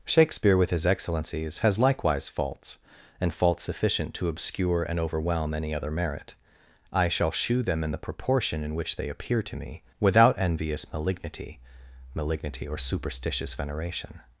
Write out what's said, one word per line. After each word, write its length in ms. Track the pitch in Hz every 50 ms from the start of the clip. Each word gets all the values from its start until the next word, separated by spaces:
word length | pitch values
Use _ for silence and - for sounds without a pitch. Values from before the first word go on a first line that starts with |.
| _
Shakespeare 520 | - - 160 160 151 - - - 104 95
with 140 | 92 90 -
his 140 | 90 82 80
excellencies 720 | 87 98 - - - 82 80 78 - - 78 80 78 - -
has 200 | - 110 95 101
likewise 480 | 123 135 135 - - 82 73 69 -
faults, 520 | - - - 73 67 - - - - - _ _ - - - - - _ -
and 140 | 92 87 82
faults 300 | - 90 87 82 - -
sufficient 500 | - 90 - - 104 - - 80 78 -
to 140 | - 90 85
obscure 540 | 78 82 - - - - 90 90 87 85 82
and 160 | - 85 85
overwhelm 540 | 82 80 80 80 78 85 85 82 78 76 78
any 200 | 78 78 78 78
other 160 | 76 73 76
merit. 440 | 78 85 87 78 71 - - - - _ _ _ _ _ _ _ _ _ _ _
I 160 | - 92 90
shall 240 | 87 - - 87 80
shew 300 | - - - - 123 127
them 220 | 123 95 82 80 80
in 80 | 78
the 60 | 76
proportion 680 | 78 - - 85 - - - 131 131 - - - 78 76
in 120 | 76 78
which 200 | 82 82 - -
they 140 | - 71 71
appear 320 | 71 _ - - 120 117 104
to 120 | - -
me, 280 | - 78 - 73 - _ - _ _
without 380 | 107 98 92 113 113 127 -
envious 540 | - 95 87 82 78 80 78 76 73 - -
malignity 680 | - 78 78 92 95 - - 80 - - - - - - - - - - - - - - - - -
malignity 540 | 82 76 78 80 76 - 73 - - -
or 100 | 71 76
superstitious 760 | - - - 87 - - 71 - - - 82 78 - - 71 -
veneration. 680 | - 73 71 73 78 80 87 - - - - - 87 - _ _ _